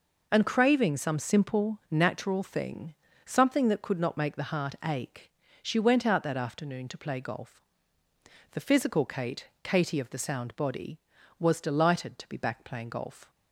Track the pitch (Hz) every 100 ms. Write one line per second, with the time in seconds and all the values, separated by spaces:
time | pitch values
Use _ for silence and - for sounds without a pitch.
0 | _ _ _ 214 208 - 254 294 196 143
1 | - 156 - 208 190 214 214 214 _ 156
2 | 175 - 202 190 190 - 131 - 156 -
3 | _ _ - - 262 294 240 208 - 180
4 | 170 - 151 - 143 156 139 - 160 139
5 | 117 - - _ _ _ - 226 214 247
6 | 233 185 151 131 123 - 147 127 127 -
7 | 156 131 131 110 - _ _ _ _ _
8 | _ _ - - _ - - 277 262 165
9 | 131 - 120 139 - _ - 190 170 151
10 | 123 131 - 135 120 - 143 127 - 156
11 | _ _ - _ 165 160 160 147 165 175
12 | 123 - - 127 120 113 - 123 117 123
13 | - - - _ _